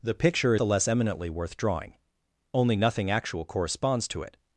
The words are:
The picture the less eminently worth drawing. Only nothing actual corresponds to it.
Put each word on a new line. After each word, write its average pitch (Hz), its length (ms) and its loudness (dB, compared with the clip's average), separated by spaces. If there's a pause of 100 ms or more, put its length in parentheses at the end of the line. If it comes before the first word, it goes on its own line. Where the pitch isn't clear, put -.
The 113 120 -2
picture 139 400 4
the 117 80 2
less 101 240 2
eminently 107 400 0
worth 85 300 -6
drawing. 92 400 -2 (560)
Only 123 200 4
nothing 101 360 0
actual 98 340 -4
corresponds 110 640 -2
to 80 140 -8
it. - 160 -14 (200)